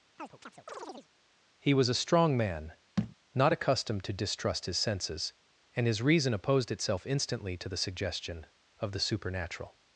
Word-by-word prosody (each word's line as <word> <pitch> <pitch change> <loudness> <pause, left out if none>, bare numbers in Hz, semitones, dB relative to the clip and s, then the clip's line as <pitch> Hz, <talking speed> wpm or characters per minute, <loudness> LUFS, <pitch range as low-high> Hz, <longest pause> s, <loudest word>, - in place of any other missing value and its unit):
He 140 - +4
was 135 -2 +5
a 125 - +2
strong 165 -4 +4
man, 85 -8 -2 0.6
not - - +6
accustomed 100 - 0
to 110 - -4
distrust 95 - -2
his 90 -2 -2
senses, 100 -3 -1 0.4
and 125 - +1
his 115 -2 +1
reason 140 -1 +5
opposed 130 +4 +1
itself 95 -4 -2
instantly 120 -8 -2
to 95 - -9
the 90 -2 -7
suggestion 85 -4 -4 0.3
of 110 -3 -5
the 100 - -4
supernatural. 95 -5 -3
110 Hz, 140 wpm, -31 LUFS, 95-130 Hz, 0.6 s, not